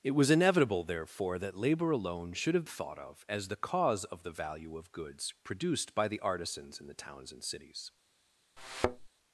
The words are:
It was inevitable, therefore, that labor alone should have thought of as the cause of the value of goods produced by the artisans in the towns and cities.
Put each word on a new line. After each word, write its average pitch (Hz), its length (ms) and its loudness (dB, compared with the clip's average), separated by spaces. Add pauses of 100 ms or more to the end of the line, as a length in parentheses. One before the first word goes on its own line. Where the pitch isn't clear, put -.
It 139 80 2
was 143 200 6
inevitable, 160 520 6
therefore, 87 540 -2
that 92 180 -4
labor 160 360 2
alone 87 420 -2
should 165 220 0
have 175 100 2
thought 76 320 -8
of 71 320 -14
as 104 200 -4
the 101 60 -2
cause 131 480 2
of 90 200 -10
the 87 80 -6
value 80 460 -6
of 80 140 -12
goods 73 400 -8 (120)
produced 139 500 -2
by 107 140 4
the 104 140 -2
artisans 85 600 -4
in 73 60 -14
the 71 80 -14
towns 65 360 -14
and 64 120 -16
cities. - 480 -10 (1400)